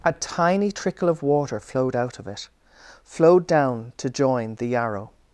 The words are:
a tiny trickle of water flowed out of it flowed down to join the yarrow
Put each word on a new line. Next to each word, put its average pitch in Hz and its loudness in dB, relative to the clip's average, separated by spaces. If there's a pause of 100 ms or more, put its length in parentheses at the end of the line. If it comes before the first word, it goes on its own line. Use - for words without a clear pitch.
a 165 2
tiny 190 -2
trickle 180 -2
of 160 -2
water 143 0
flowed 131 -4
out 123 -4
of 95 -14
it 101 -14 (560)
flowed 170 6
down 127 0
to 135 -4
join 123 -2
the 120 -6
yarrow 117 -4 (220)